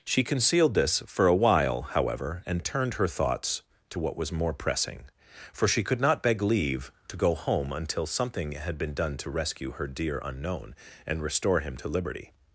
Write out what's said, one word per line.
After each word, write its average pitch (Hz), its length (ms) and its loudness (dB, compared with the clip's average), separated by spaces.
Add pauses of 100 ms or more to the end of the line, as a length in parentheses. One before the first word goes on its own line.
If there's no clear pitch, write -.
She - 200 0
concealed 143 500 4
this 76 340 2
for 98 200 4
a 87 80 8
while, 76 480 4
however, 67 640 -2
and 87 180 -2
turned 127 320 -2
her 98 120 2
thoughts - 540 0 (300)
to - 80 -4
what 78 180 -2
was 78 160 -4
more 82 220 0
pressing; - 500 -4 (480)
for - 160 2
she 107 160 2
could 117 160 0
not 143 240 2
beg 113 180 4
leave 78 500 2 (160)
to - 80 -12
go 85 180 2
home 76 380 -2
until 80 340 -4
something 85 480 -4
had 76 240 -6
been 76 160 -4
done 73 240 -2
to - 120 -8
rescue 69 420 -4
her 71 160 -6
dear 71 360 -4
Unknown 67 520 -6 (300)
and 80 160 -4
restore 82 400 2
him 69 160 -6
to - 120 -8
liberty. 80 440 -4 (220)